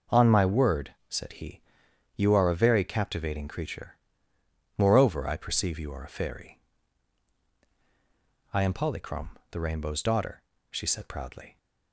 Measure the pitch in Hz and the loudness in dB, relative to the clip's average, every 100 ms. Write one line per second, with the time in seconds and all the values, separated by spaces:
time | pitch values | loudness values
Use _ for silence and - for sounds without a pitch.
0 | _ 120 117 110 95 107 123 76 69 _ | _ 4 6 6 4 2 2 0 -6 _
1 | _ - - - 80 - _ _ _ _ | _ -10 -10 -12 -14 -14 _ _ _ _
2 | _ - 101 104 90 85 117 113 90 113 | _ -2 2 4 4 4 4 4 0 -2
3 | 101 85 78 73 73 - 78 - - _ | -2 -4 -4 -6 -8 -8 -8 -10 -16 _
4 | _ _ _ _ _ _ _ - 101 113 | _ _ _ _ _ _ _ 2 6 6
5 | 131 73 67 76 - - 90 78 76 67 | 6 2 -6 -6 -4 -4 -4 -6 -8 -10
6 | - - 76 - - _ _ _ _ _ | -12 -6 -6 -6 -18 _ _ _ _ _
7 | _ _ _ _ _ _ _ _ _ _ | _ _ _ _ _ _ _ _ _ _
8 | _ _ _ _ _ 101 98 - 156 87 | _ _ _ _ _ 0 0 0 -2 -4
9 | - 73 - - _ 87 80 80 76 76 | -6 -8 -8 -14 _ -6 -4 -2 -4 -4
10 | - 113 - - _ _ _ - - - | 0 0 -2 -10 _ _ _ -8 -6 -6
11 | - 78 64 - - _ _ _ _ | -8 -10 -10 -12 -20 _ _ _ _